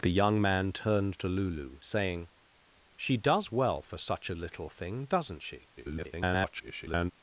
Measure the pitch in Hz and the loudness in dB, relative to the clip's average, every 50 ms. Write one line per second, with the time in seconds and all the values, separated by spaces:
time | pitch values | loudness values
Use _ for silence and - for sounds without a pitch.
0 | - 92 87 95 101 104 107 107 101 98 95 92 95 98 95 - - 110 107 101 | 4 4 6 6 6 6 6 4 4 4 4 4 2 0 -2 -2 2 2 2 4
1 | 98 98 92 - - 92 92 95 98 92 82 76 69 65 67 69 - - - 107 | 2 0 -2 -2 -2 0 0 0 0 0 -2 -4 -6 -8 -12 -12 -8 -2 -2 0
2 | 98 92 87 85 85 82 _ _ _ _ _ _ _ _ _ _ _ _ _ - | 0 0 -2 -4 -8 -10 _ _ _ _ _ _ _ _ _ _ _ _ _ -6
3 | - - 131 117 - 139 160 208 202 - 113 123 135 113 82 71 - - - - | 0 0 0 2 4 4 4 4 2 0 0 2 2 2 2 0 -4 -10 -8 -6
4 | - - 92 - - - 92 82 85 82 - - 80 76 - - 90 87 104 127 | -2 -2 -2 -2 -2 -6 -6 -4 -6 -8 -8 -8 -10 -10 -8 -8 -8 -6 -6 -6
5 | 139 - 196 180 160 - 85 71 - - - 62 - _ _ - - 71 76 78 | -2 0 0 0 0 -2 -8 -10 -10 -12 -12 -12 -18 _ _ -14 -10 -8 -6 -6
6 | 78 - - 85 95 90 92 92 95 - - - - - - - - 82 82 87 | -6 -6 -4 0 2 2 4 2 2 0 -4 -10 -12 -10 -12 -10 -6 -2 0 0
7 | 87 90 - - | 0 0 -2 -6